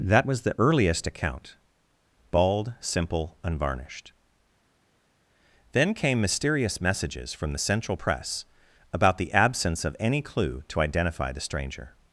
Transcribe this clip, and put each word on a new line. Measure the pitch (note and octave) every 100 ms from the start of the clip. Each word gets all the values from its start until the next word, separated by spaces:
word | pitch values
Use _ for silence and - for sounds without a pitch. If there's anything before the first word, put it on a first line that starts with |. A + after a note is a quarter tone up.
That | F#2+ G#2+
was | C3+ C3
the | G#2 -
earliest | A#2+ D#3+ E2+ E2 -
account | - D#2+ B1 - - _ _ _ _ _ _ _
bald, | E2+ F#2 G#2 A2+ A#2
simple, | - F2+ E2 E2+ D#2+ _
unvarnished. | F2 D#2 C#2+ C2 C2 - - _ _ _ _ _ _ _ _ _ _ _ _ _ _ _ _
Then | A#2+ E3+
came | A3 C#3 A#2+
mysterious | G2 - C#3+ D3+ A2 -
messages | F#2 F#2+ D2 C#2 B1+
from | - D2+
the | D2
Central | - G#2 -
Press | F#2+ - C#2+ - - - _ _ _ _
about | F2+ G2 F#2
the | E2+
absence | G2+ A#2 B2 F2+ E2
of | D#2+ -
any | A2+ D3
clue | D3 - D#2+ B1 -
to | -
identify | D2+ E2 F2 - C2
the | C#2
stranger. | - D#2 C2+ - B1 - _